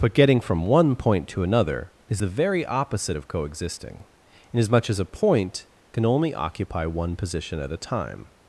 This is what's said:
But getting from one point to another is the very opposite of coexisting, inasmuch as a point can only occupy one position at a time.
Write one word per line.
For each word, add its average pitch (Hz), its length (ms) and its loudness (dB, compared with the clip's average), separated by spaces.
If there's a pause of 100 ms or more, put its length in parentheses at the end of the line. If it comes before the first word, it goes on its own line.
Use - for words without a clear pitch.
But 120 140 0
getting 135 260 8
from 87 260 0
one 139 300 6
point 92 320 2
to 95 160 -2
another 87 480 0 (160)
is 101 140 -2
the 101 80 -2
very 160 360 -2
opposite 117 540 -4
of 73 140 -8
coexisting, 80 720 -8 (480)
inasmuch 117 400 2
as 98 80 0
a 92 60 -2
point 113 640 0 (240)
can 113 120 0
only 139 300 0
occupy 80 500 -6
one 85 300 -4
position 82 460 -6
at 69 100 -6
a 82 60 -6
time. 57 500 -8 (220)